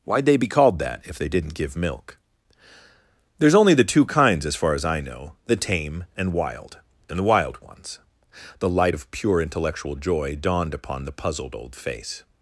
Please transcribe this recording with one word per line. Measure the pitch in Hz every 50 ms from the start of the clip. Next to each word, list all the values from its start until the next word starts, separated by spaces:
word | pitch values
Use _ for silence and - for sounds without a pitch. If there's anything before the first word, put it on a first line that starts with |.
| _
Why'd | - 104 131 143
they | 147 143
be | 131 131
called | 107 - 147 139 127 98 76
that | 64 64 58 - -
if | - 87
they | - 73 80
didn't | - 90 78 76 78
give | - 78 71 71
milk? | 82 87 82 64 - _ - - _ _ _ _ _ _ _ _ _ _ - - - - _ _ _ _ _ _ _ _ _ _ _
There's | 156 151 165
only | 208 214 196 165
the | 131 117
two | 95 - 151 139
kinds | - - 151 143 120 92 78 73
as | 76 71
far | - - 80 76
as | 71 78
I | 82 82 78
know | 69 64 62 60 69 80 - _ _
the | - 117
tame | - - - 98 82 76 73 78 87 87 _ _
and | - 92 92 85
wild, | 85 80 65 60 - - - - - _ _ _ _ _ -
and | 78
the | 90 95
wild | 107 113 98 76 64 - -
ones" | - - - - - - - - _ _ _ _ _ _ _ - - - - _
The | - 92
light | 90 92 90 90
of | 87 80 - _
pure | - - - 104 95 85
intellectual | 80 80 - 85 82 78 76 - - 71 71
joy | 69 71 90 87 78 71 71 73
dawned | 73 76 92 90 87 85 78 73
upon | 71 - - 67 67 67
the | 69
puzzled | - - - 87 78 - 65 65 62
old | 53 58 62 60
face. | - - 69 60 53 - - - - _ _ _ _